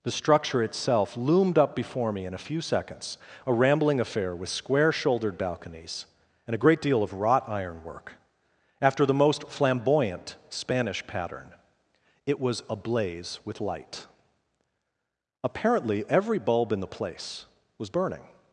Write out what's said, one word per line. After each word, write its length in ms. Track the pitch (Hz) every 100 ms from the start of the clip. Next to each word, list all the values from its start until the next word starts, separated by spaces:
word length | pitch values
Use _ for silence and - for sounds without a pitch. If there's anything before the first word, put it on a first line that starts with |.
The 80 | 123
structure 520 | - - 151 - 127
itself 520 | 110 - - 117 98
loomed 420 | 120 127 180 190 160
up 180 | 139
before 360 | - 113 131 113
me 140 | 101
in 80 | 92
a 120 | 92
few 160 | - 156
seconds, 560 | - 101 - 76 - - - -
a 80 | -
rambling 460 | 117 131 147 151 139
affair 360 | 110 113 92
with 140 | 87 92
square 420 | - - 139 160
shouldered 460 | 151 151 120 107 90
balconies 720 | 92 85 85 82 82 - - _ _ _ -
and 80 |
a 80 | 113
great 180 | 139 160
deal 220 | 147 123
of 100 | 101
wrought 340 | 95 107 131 -
iron 360 | 104 90 82
work, 300 | 82 69 - - _ _ _ _ _ _
after 240 | 135 -
the 80 | 135
most 300 | 135 147 143
flamboyant 920 | - - 139 127 113 151 110 87 - - -
Spanish 560 | - - 127 113 90
pattern. 460 | - 98 87 65 65 - _ _ _ _ _ _
It 140 | - 143
was 240 | 127 113 -
ablaze 720 | 107 110 117 98 85 87 -
with 160 | 107 -
light. 460 | 101 82 - - - _ _ _ _ _ _ _ _ _ _ _ _ _
Apparently 600 | - - 220 233 208 104 -
every 300 | 151 214 208
bulb 320 | 107 117 110
in 80 | 101
the 80 | 92
place 580 | - 98 - - - - _ _ _
was 120 | 104
burning. 360 | 170 185 76 - _ _